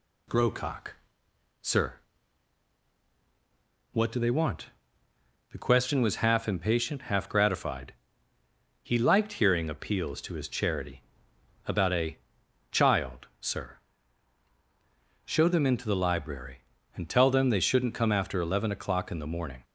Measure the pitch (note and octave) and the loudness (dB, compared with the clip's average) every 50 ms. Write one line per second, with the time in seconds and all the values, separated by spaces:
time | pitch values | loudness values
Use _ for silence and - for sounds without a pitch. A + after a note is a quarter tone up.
0 | _ _ _ _ _ - - A#2 A#2+ A2+ A#2 - - D2 - - - - - _ | _ _ _ _ _ -2 2 2 2 2 0 -2 -6 -6 -8 -10 -14 -18 -18 _
1 | _ _ _ _ _ _ _ _ _ _ _ _ - - - G2+ D#2 C2 - - | _ _ _ _ _ _ _ _ _ _ _ _ -8 0 0 0 0 0 -6 -16
2 | _ _ _ _ _ _ _ _ _ _ _ _ _ _ _ _ _ _ _ _ | _ _ _ _ _ _ _ _ _ _ _ _ _ _ _ _ _ _ _ _
3 | _ _ _ _ _ _ _ _ _ _ _ _ _ _ _ _ _ _ _ A#2 | _ _ _ _ _ _ _ _ _ _ _ _ _ _ _ _ _ _ _ 0
4 | A2+ A2 - A#2+ A#2 A#2+ A#2+ D3+ E3 C3 F2 - - - _ _ _ _ _ _ | 0 0 0 -2 0 0 0 0 0 -2 -2 -6 -12 -20 _ _ _ _ _ _
5 | _ _ _ _ _ _ _ _ _ _ - G2+ - - B2 B2+ B2 - D3 C3+ | _ _ _ _ _ _ _ _ _ _ -14 -8 2 4 4 4 4 0 0 2
6 | A#2+ G#2+ - - - A2+ A#2 A2+ - A2 G2 E2+ - G#2+ A#2 A#2+ - - D3+ C3+ | 2 0 0 2 2 2 2 2 0 -2 -4 -2 0 0 0 0 0 -4 -8 -10
7 | - - G#2 G2 F2+ - - G#2 G#2 G#2 F#2+ - - D#2 C2+ C2+ C2+ - - _ | -4 -2 -2 -2 -2 0 2 2 2 2 0 -2 -4 -6 -6 -6 -12 -16 -18 _
8 | _ _ _ _ _ _ _ _ _ _ _ _ _ _ _ _ _ - A#2+ A#2 | _ _ _ _ _ _ _ _ _ _ _ _ _ _ _ _ _ -2 0 2
9 | A#2 D3 F3+ G#3 G#3 G#3 - - A2 G2 F2+ E2+ D#2+ D#2 D2+ - - - G#2 F#2+ | 4 4 4 4 2 -2 0 2 4 4 4 4 0 -4 -6 -8 -4 -4 -2 -2
10 | E2 C#2+ C#2+ - - - F2 D#2 D2 - - - G#2 F2 D#2+ D2 C#2 C#2 C2+ - | -2 -4 -6 -8 -8 -8 -8 -8 -8 -8 -4 -2 -2 0 0 -2 -6 -8 -14 -18
11 | _ _ _ _ _ _ _ _ _ _ _ _ _ - F#2+ G2+ G2 F2+ F2+ F2 | _ _ _ _ _ _ _ _ _ _ _ _ _ -4 0 0 0 0 0 -2
12 | E2 D#2+ D#2 _ _ _ _ _ _ _ _ _ _ _ - - D3 C3+ A#2 F#2 | -2 -4 -6 _ _ _ _ _ _ _ _ _ _ _ 0 2 4 4 4 2
13 | C#2 C2 B1+ - - - _ _ - - - D#2 C2 - - _ _ _ _ _ | 0 -4 -10 -14 -20 -20 _ _ -8 -6 -6 -6 -8 -10 -16 _ _ _ _ _
14 | _ _ _ _ _ _ _ _ _ _ _ _ _ _ _ _ _ _ _ _ | _ _ _ _ _ _ _ _ _ _ _ _ _ _ _ _ _ _ _ _
15 | _ _ _ _ _ - - - D#3+ E3+ E3+ E3 C#3+ C3+ B2+ A2+ - G#2+ G2+ F#2 | _ _ _ _ _ -4 0 2 2 4 2 2 2 2 0 0 0 -2 0 2
16 | F#2 F2+ F2 E2+ C#2+ D2+ C#2+ B1+ B1 C2+ C2+ - _ _ _ _ _ _ _ - | 2 0 0 0 -2 -6 -8 -8 -10 -12 -14 -16 _ _ _ _ _ _ _ -8
17 | F2 - - B2 C3 C3+ B2 C3+ C3+ C3 A2 F#2+ E2+ - - B2+ B2 A#2+ A2 - | -8 0 4 4 4 6 4 2 2 2 2 2 0 2 2 2 2 0 -2 0
18 | A#2+ A2 G#2+ G2+ F2+ - - F#2 E2+ E2 F#2 G2+ G#2+ G#2+ G2+ - - - F#2 F#2 | 0 2 2 0 0 0 -2 -2 0 0 0 0 0 -2 -4 -4 -4 -2 -2 -2
19 | F2+ - F2+ D#2+ D2+ D2+ D#2+ E2+ E2+ C#2+ C2 B1 - _ | -2 -4 -6 -6 -4 -4 -4 -4 -4 -6 -8 -12 -14 _